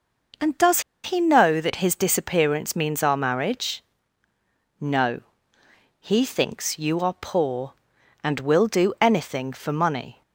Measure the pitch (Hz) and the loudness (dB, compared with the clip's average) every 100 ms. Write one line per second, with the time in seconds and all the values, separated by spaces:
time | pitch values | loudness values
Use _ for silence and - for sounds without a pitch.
0 | _ _ _ - 311 269 349 349 - _ | _ _ _ -4 -4 2 2 2 -4 _
1 | - 359 339 277 175 160 160 - 185 - | -6 0 6 6 6 4 -2 -2 -2 0
2 | 185 - - 180 151 147 165 170 151 151 | 0 -2 0 2 2 0 -4 -4 -4 0
3 | 147 139 131 127 160 254 - - _ _ | 0 0 0 -2 -4 -4 -8 -10 _ _
4 | _ _ _ _ _ _ _ _ 147 139 | _ _ _ _ _ _ _ _ -4 0
5 | 123 120 _ _ _ _ _ _ _ _ | 0 -4 _ _ _ _ _ _ _ _
6 | - 214 262 - 135 - - - 151 165 | -2 0 0 -2 -4 -4 -8 -4 -2 -2
7 | 180 - - 185 143 123 135 _ _ _ | -2 -4 -4 -2 0 -4 -8 _ _ _
8 | _ _ 151 139 135 160 220 - 190 - | _ _ -4 -4 2 2 4 2 0 2
9 | 233 202 - 135 131 127 - 151 170 135 | 2 2 -2 -8 -8 -8 -6 -2 -2 -2
10 | 131 - _ | -10 -18 _